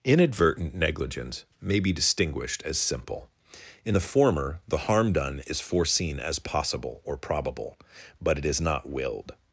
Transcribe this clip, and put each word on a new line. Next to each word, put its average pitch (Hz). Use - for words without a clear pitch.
Inadvertent 107
negligence 71
may 98
be 92
distinguished 76
as 78
simple. -
In 104
the 95
former 85
the 80
harm 110
done 69
is 78
foreseen 80
as 76
possible -
or 71
probable, -
but 80
it 69
is 76
not 73
willed. 65